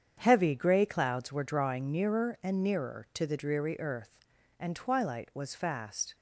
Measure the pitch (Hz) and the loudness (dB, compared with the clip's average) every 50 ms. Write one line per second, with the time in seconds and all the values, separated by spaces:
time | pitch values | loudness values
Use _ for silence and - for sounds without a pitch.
0 | _ _ _ - - 226 254 208 180 160 139 123 - 175 185 196 208 202 - 175 | _ _ _ 0 6 6 8 8 6 2 2 2 4 4 6 6 4 2 2 0
1 | 143 127 123 127 127 - 135 143 139 - 151 147 139 131 127 127 131 139 147 170 | 0 0 0 -4 -6 -6 -6 -6 -4 -2 0 0 0 0 0 -2 -4 -2 -2 0
2 | 196 208 214 226 233 240 - _ - 185 196 190 190 202 202 170 131 120 117 110 | 0 0 0 0 -2 -2 -4 _ -6 -4 -2 0 0 0 0 0 -2 -4 -8 -10
3 | 110 _ _ - 165 143 151 139 - 143 147 147 151 156 165 - 165 151 131 117 | -14 _ _ -4 -2 -2 -2 -4 -2 -2 0 0 0 -2 -4 -4 -4 -4 -4 -6
4 | 104 - _ _ - _ _ _ _ _ _ _ 185 175 170 - - - 262 269 | -8 -12 _ _ -20 _ _ _ _ _ _ _ -6 -6 -6 -6 -2 0 0 0
5 | 233 151 120 117 - - _ 135 143 135 - - - 170 147 120 110 104 - - | 0 0 -2 -6 -8 -10 _ -8 -8 -8 -8 -6 -4 -4 -4 -4 -8 -10 -6 -8
6 | - - - _ | -8 -8 -8 _